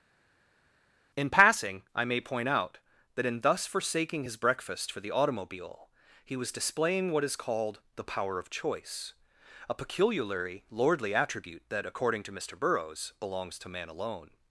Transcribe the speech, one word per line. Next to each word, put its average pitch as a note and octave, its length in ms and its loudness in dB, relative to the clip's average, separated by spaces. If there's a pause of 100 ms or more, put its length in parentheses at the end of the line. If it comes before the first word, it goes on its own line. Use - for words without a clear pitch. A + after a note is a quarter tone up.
(1160)
In C#3+ 140 0
passing, A2+ 540 6 (100)
I A#2+ 120 2
may B2 140 0
point B2 300 -2
out A2 300 0 (360)
that B2 100 0
in A#2 160 0
thus D#3+ 260 4
forsaking E3 560 -2
his A#2+ 160 -8
breakfast A#2 520 0
for G2+ 100 -10
the G#2 100 -8
automobile F#2+ 800 -2 (360)
he C3+ 120 -6
was B2 160 -4
displaying F3+ 600 0
what D3 120 2
is C3+ 120 -2
called A2 460 -2 (140)
the - 80 -8
power G2 340 -2
of F2+ 100 -6
choice - 640 -6 (560)
a B2 60 -4
peculiarly G#2 960 0
lordly A#2 440 2
attribute A2 540 0
that, G2+ 180 -4
according A2+ 380 0
to G2 80 -12
Mister F#2+ 240 -10
Burroughs, F2+ 640 -2
belongs F#2 380 -4
to - 100 -14
man F2+ 220 -8
alone. F2+ 420 -8 (180)